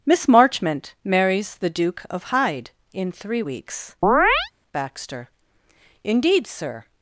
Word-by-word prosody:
"Miss 320 Hz, +1 st, +2 dB
Marchmont 230 Hz, -, +4 dB
marries 190 Hz, +1 st, +1 dB
the 180 Hz, -, -4 dB
Duke 170 Hz, +1 st, -3 dB
of 180 Hz, +6 st, -9 dB
Hyde, 245 Hz, -, -1 dB, 0.2 s
in 185 Hz, -1 st, -5 dB
three 220 Hz, +6 st, -6 dB
weeks, 135 Hz, -, -9 dB, 0.8 s
Baxter." 135 Hz, -3 st, -9 dB, 0.7 s
"Indeed, 300 Hz, -, +2 dB
sir!" -, -, -10 dB
190 Hz, 110 wpm, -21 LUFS, 160-240 Hz, 0.8 s, Marchmont